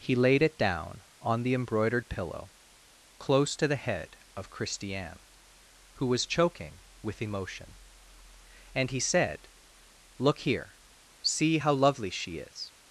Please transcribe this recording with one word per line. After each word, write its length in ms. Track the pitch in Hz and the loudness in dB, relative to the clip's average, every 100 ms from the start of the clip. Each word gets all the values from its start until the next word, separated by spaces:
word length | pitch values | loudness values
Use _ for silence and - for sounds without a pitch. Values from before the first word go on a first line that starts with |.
He 120 | - | 0
laid 260 | 123 127 139 | 4 6 6
it 160 | 156 - | 2 2
down 460 | 107 82 87 - - - | 0 0 -6 -14 -20 -8
on 220 | 117 117 | -2 0
the 100 | 123 | 0
embroidered 520 | 127 123 110 110 120 120 | 0 0 2 2 0 -2
pillow 440 | - 85 - - - - - - - - - | -6 -6 -8 -12 -20 -20 -20 -20 -20 -20 -10
close 380 | - 135 143 - | 2 2 2 0
to 100 | 151 | -2
the 80 | |
head 400 | 139 - 92 78 - - - | -2 -2 -4 -8 -16 -16 -16
of 120 | - | -14
Christiane, 680 | - 110 - 101 95 85 85 - - - - - - - | -8 -8 -6 -8 -8 -10 -16 -20 -20 -20 -20 -20 -20 -20
who 120 | - 131 | -6 0
was 180 | 123 | 0
choking 540 | - - 170 - 78 80 - - | 0 2 2 0 -16 -16 -20 -10
with 180 | 107 - | -8 -6
emotion, 540 | 107 101 92 - - - - - - - - - - - - | -6 -4 -6 -10 -16 -20 -20 -20 -20 -20 -20 -20 -20 -20 -8
and 180 | 135 127 | -4 -2
he 100 | 131 | -2
said: 480 | - 175 113 73 - - - - - - - - | 0 2 0 -4 -14 -20 -20 -20 -20 -20 -20 0
"Look 220 | 131 151 | 0 2
here, 360 | 156 98 - - - - - - | 0 -2 -4 -20 -20 -20 -20 -6
see 380 | - - 156 160 | -4 0 2 4
how 160 | 147 | 2
lovely 380 | 139 139 135 98 | 6 4 4 -6
she 260 | - - 80 | -6 -8 -8
is!" 360 | - - - - - | -10 -14 -16 -16 -20